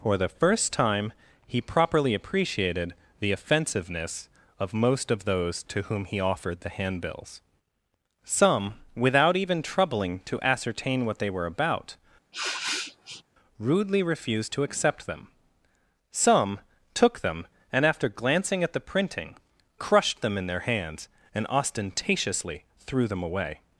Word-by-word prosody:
For 100 -3 +2
the 95 -1 0
first 195 +8 +3
time 105 0 +1 0.3
he 120 -1 -2
properly 155 -7 +3
appreciated 95 - -1 0.2
the 100 -1 +1
offensiveness 100 - -1 0.3
of 100 -2 -4
most 120 +4 +2
of 100 -4 -1
those 90 -3 -1
to 100 - -4
whom 105 -2 -4
he 100 +3 -4
offered 95 -2 -2
the - - -7
handbills; 95 -3 -7 0.8
some, 100 +3 +3 0.2
without 140 +8 +6
even 185 -3 +1
troubling 105 - 0
to - - -6
ascertain 130 0 0
what 105 -2 -3
they 105 - -1
were 95 -3 -4
about, 85 -1 -2 1.6
rudely 195 - +2
refused 120 - -2
to 140 - 0
accept 145 - 0
them; - - -9 0.8
some 100 0 +5 0.3
took 240 -1 +4
them 85 -1 -4 0.3
and 130 +4 +5
after 155 -4 +2
glancing 175 - +1
at 170 -1 0
the - - -1
printing, 195 -1 -3 0.4
crushed 205 -1 +4
them 110 -4 -1
in 95 -2 -4
their 90 +3 -4
hands 90 -10 -2 0.3
and 105 +1 -2
ostentatiously 135 - -1
threw 125 -3 -1
them 100 -4 -5
away. 85 -3 -4
110 Hz, 135 wpm, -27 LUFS, 95-155 Hz, 1.6 s, without